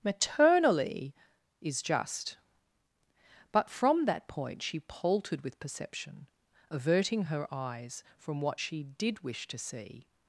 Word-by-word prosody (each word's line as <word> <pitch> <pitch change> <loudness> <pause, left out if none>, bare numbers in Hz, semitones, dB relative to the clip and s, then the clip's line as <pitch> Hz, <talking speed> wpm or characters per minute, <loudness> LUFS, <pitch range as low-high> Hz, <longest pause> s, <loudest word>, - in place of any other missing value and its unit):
"Maternally" 205 - +5 0.5
is 145 -7 -2
just. - - -2 1.1
But 215 - +4
from 295 +5 +4
that - - 0
point - - -7
she 160 - -3
paltered 175 +3 -1
with 135 0 -9
perception, 155 +2 -9 0.4
averting 185 - +2
her 155 -5 -3
eyes 125 -1 -7
from 150 -2 -6
what 145 0 -1
she 160 -2 -4
did 210 +12 -3
wish 125 -4 -7
to - - -8
see. - - -9
160 Hz, 125 wpm, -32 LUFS, 140-205 Hz, 1.1 s, Maternally